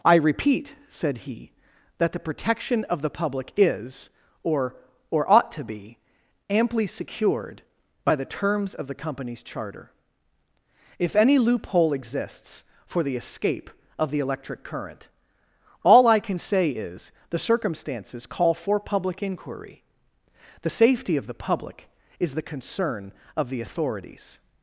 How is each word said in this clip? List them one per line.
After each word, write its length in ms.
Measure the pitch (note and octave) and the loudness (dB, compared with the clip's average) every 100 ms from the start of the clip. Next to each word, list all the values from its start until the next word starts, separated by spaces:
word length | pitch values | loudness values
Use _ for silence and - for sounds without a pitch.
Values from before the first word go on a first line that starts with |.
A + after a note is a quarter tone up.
"I 120 | E3 | 8
repeat," 600 | F3 D3+ D3 C#4+ B3 - - _ | 6 6 2 2 0 -2 -20 _
said 320 | - D3+ B2 | -4 -4 -4
he, 320 | - A#2 A#2+ _ _ _ _ _ | -10 -12 -14 _ _ _ _ _
"that 120 | E3+ | -2
the 80 | F3+ | -2
protection 680 | - - - A3+ - A3+ | -6 -4 -2 -2 -2 -2
of 160 | - D#3+ | -2 -2
the 80 | D3 | -4
public 420 | - D#3+ C3 C3 | -2 -4 -4 -4
is, 540 | - F3+ G2+ B2 - - _ _ _ | 4 4 4 -8 -12 -16 _ _ _
or 340 | E3+ D3+ B2+ - _ _ _ | -2 0 -2 -6 _ _ _
or 180 | D#3+ D3 | -2 4
ought 220 | G#3+ - | 4 4
to 120 | - | -12
be, 360 | A2+ G#2+ G2+ - _ _ _ _ _ | -12 -12 -14 -20 _ _ _ _ _
amply 380 | G#3 A#3 A#3 G#3 | -2 -2 -2 -4
secured 760 | - D#3+ - G#3+ B2 G2+ G2+ _ _ _ _ | -8 -12 -2 -2 0 -6 -14 _ _ _ _
by 100 | - | 0
the 100 | C#3+ | 0
terms 480 | C3+ - G3+ G#3 G3 | -2 -4 -2 -2 -4
of 140 | - C3+ | -8 -10
the 80 | |
Company's 480 | C#3 D#3 C#3 B2 A#2+ | -8 -8 -6 -8 -10
charter. 480 | - C#3 G#2 F#2+ - _ _ _ _ _ _ _ _ _ _ _ | -10 -10 -10 -12 -20 _ _ _ _ _ _ _ _ _ _ _
If 200 | E3+ G#3 | 2 4
any 200 | A#3 C#4+ | 6 6
loophole 540 | A3+ A#3+ - F3+ D#3+ | 4 2 2 2 4
exists 720 | C#3 A2 C3 G#2 - - - _ _ | 2 -4 -6 -6 -10 -16 -18 _ _
for 180 | _ F3+ | _ -2
the 140 | C#3+ B2 | 0 -2
escape 520 | - - G3 B2 - - _ - | -6 -2 -2 -2 -8 -20 _ -4
of 100 | D3+ | -2
the 100 | C#3+ | 0
electric 440 | C3+ C3+ - C3 | -2 -4 -6 -12
current, 460 | - D3 F#2 D#2 - _ _ _ _ _ _ _ | -8 -10 -10 -14 -20 _ _ _ _ _ _ _
all 240 | E3+ A#3 B3 | 8 10 10
I 140 | A3 | 4
can 160 | G#3+ F3+ | 2 -6
say 320 | - G3 E3+ | 0 0 2
is, 420 | A2+ F#2+ F2 - _ _ | -2 -8 -10 -16 _ _
the 100 | E3 | -4
circumstances 840 | - A#3 G3+ D#3+ - A#2+ - A#2+ | 2 2 0 -4 -6 -8 -8 -14
call 280 | - - E3+ | -12 2 2
for 260 | E3 - G#3 | 2 0 -2
public 420 | G#3 G3+ F3+ F3+ | 0 -2 -2 -4
inquiry. 600 | G3 F#3 - G2 E2 - _ _ _ _ _ _ - - | -6 -6 -10 -12 -14 -18 _ _ _ _ _ _ -20 -8
The 80 | D#3+ | -6
safety 500 | - A#3 B3 - D3 | 4 4 4 0 -2
of 80 | |
the 80 | G#2+ | -2
public 560 | - - D#3+ A2 - - _ _ _ | -10 -2 -2 -2 -14 -20 _ _ _
is 160 | E3 | -4
the 80 | C#3 | -2
concern 680 | - C#3+ - - E3+ A2 G2 - - | -6 -10 -8 -4 -2 -4 -10 -16 -8
of 140 | - B2+ | -4 -2
the 120 | B2+ | -4
authorities." 800 | A2 - D3 G#2+ F2 - - - _ _ | -4 -2 -2 -2 -8 -16 -18 -18 _ _